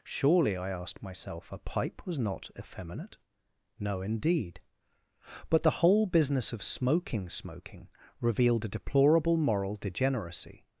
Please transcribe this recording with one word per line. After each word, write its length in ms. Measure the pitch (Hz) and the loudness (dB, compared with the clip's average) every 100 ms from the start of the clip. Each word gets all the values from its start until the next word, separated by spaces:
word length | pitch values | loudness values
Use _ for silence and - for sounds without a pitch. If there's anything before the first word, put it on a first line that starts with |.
Surely, 540 | - - 135 180 123 90 | -8 0 4 4 2 0
I 120 | 95 | -4
asked 340 | 90 90 - | -4 -6 -8
myself, 480 | 101 92 - 85 - | -8 -6 -6 -8 -10
a 60 | 98 | -8
pipe 480 | - 110 120 - | -4 -2 -2 -6
was 120 | - 156 | -6 -2
not 320 | 107 95 - - | -2 -2 -8 -14
effeminate? 600 | - - 87 95 196 - _ _ _ _ _ _ | -14 -10 -8 -8 -10 -16 _ _ _ _ _ _
No, 220 | 104 95 | -4 -2
indeed. 580 | 98 110 151 175 90 - _ _ _ _ _ _ - - - | -2 -2 0 0 -2 -12 _ _ _ _ _ _ -18 -16 0
But 140 | 160 | 4
the 160 | 160 - | 4 4
whole 260 | 170 208 | 4 4
business 480 | 208 170 139 135 - | 4 2 4 0 -2
of 100 | 104 | -2
smoking 680 | - - 123 170 - 110 92 | -2 0 2 2 0 -4 -2
smoking 600 | - 87 80 - - 95 _ - _ | -4 -6 -12 -14 -18 -20 _ -20 _
revealed 460 | 120 113 120 117 | 0 4 4 4
a 40 | 107 | -2
deplorable 680 | 101 - 139 139 165 170 165 | -4 0 4 6 4 4 2
moral 380 | 147 101 98 | 2 2 0
degeneracy. 920 | 107 101 92 131 131 87 - - - _ _ | -4 -6 -2 0 0 -4 -6 -6 -12 _ _